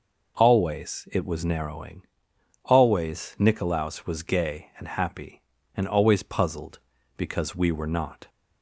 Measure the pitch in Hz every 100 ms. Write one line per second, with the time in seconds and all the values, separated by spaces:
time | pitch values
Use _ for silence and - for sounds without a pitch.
0 | _ _ _ - 117 120 87 71 73 -
1 | - 95 87 82 85 82 76 76 - 85
2 | _ _ _ _ _ _ - 131 123 98
3 | 80 80 - - 107 - 90 82 78 -
4 | - 80 - 92 80 76 - - - -
5 | 87 - 73 - _ _ _ - 92 104
6 | 110 101 - - 87 76 73 - _ _
7 | _ - 87 - 78 87 87 78 78 82
8 | 76 - - _ _ _